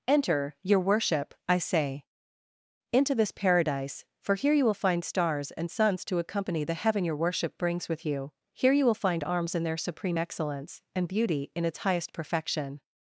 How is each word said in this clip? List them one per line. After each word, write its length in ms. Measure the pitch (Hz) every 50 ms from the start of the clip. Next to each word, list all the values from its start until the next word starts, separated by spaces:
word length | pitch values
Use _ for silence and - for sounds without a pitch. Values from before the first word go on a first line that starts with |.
| _
Enter, 480 | - 285 302 277 - 160 143 143 147 - _
your 180 | - 180 202 190
worship, 540 | 180 190 202 220 - - 165 147 143 _ - _ _
I 120 | - 180 180
say, 460 | - - - 165 147 139 135 143 _ _ _ _ _ _ _ _ _ _ _ _ _ _ _ _ _ _
into 240 | - 254 285 - 269
this 160 | 226 214 -
paradise, 720 | - - 196 190 180 175 160 151 139 139 135 139 - - - _ _ _
for 160 | _ - 196
here 180 | 185 - 285 302
you 120 | 294 269
will 80 | 226 202
find 300 | - - 190 175 175 -
stars 480 | - - 190 175 165 151 143 143 -
and 180 | - - 175 170
suns 340 | - - 214 214 185 180 -
to 140 | - 190 170
accompany 440 | 170 - - 202 196 - 170 160 147
the 100 | 143 165
heaven 320 | 160 - 220 214 208 180
your 100 | 165 156
worship 420 | 147 160 175 170 - - 156 _
brings 300 | _ 180 170 175 175 -
with 180 | - 160 - -
you, 260 | 156 143 139 135 147 _ _ _ _ _
here 200 | - - 262 277
you 120 | 285 277
will 100 | 247 220
find 280 | - - 185 175 165 -
arms 320 | - 180 175 170 165 -
in 80 | 170 165
their 140 | 160 160
supreme 420 | 160 - - 160 - - 185 170
excellence, 640 | 165 165 _ - - 160 151 143 139 147 - - - _ _ _
and 120 | 185 180
beauty 440 | 165 185 214 233 196 160 143 139 - _
in 120 | 170 170
its 140 | 170 165 -
highest 340 | - 202 185 175 - - -
perfection." 680 | - 156 - - 160 - - - 160 143 139 139 143 _ _ _ _